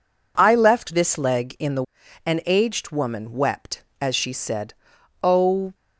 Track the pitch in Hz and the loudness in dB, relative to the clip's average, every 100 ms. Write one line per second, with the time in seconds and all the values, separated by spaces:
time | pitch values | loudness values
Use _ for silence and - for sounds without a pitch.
0 | _ _ _ - 196 240 214 240 - 165 | _ _ _ 2 4 6 6 4 0 -2
1 | 175 - 131 127 123 - 151 135 131 _ | -2 -2 -2 -2 -4 -6 -4 -4 -6 _
2 | - - - 165 - 190 226 - - 147 | -20 -8 -4 -2 0 0 0 -4 -8 -4
3 | 127 113 110 123 135 101 - - _ _ | -4 -6 -8 -2 -2 -2 -12 -16 _ _
4 | 135 127 127 127 - 110 107 _ _ _ | -4 -4 -6 -8 -6 -6 -6 _ _ _
5 | _ _ 180 185 185 190 190 - _ | _ _ 2 2 2 0 -4 -12 _